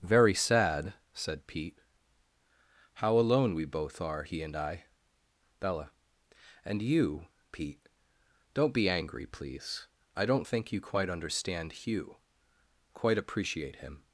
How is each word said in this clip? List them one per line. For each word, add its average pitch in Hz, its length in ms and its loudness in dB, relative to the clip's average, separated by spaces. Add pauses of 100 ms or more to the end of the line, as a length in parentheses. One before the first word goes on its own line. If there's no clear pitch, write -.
"Very 107 320 8
sad," 95 600 2 (180)
said 76 320 -8
Pete. - 340 -8 (1160)
"How 113 240 4
alone 120 340 4
we 80 120 -2
both 76 360 -6
are 76 220 -4
he 80 220 -6
and 76 120 -8
I! 78 300 -6 (760)
Bella, 90 320 -4 (720)
and 104 200 -4
you, 107 440 0 (240)
Pete - 380 -10 (640)
don't 147 200 2
be 110 160 4
angry, 80 360 -2
please - 640 -10 (280)
I 98 100 0
don't 127 220 0
think - 280 -4
you 98 80 -2
quite 95 280 -2
understand 85 640 -4
Hugh, - 440 -6 (760)
quite 113 240 2
appreciate 82 600 -4
him." 73 260 -14 (120)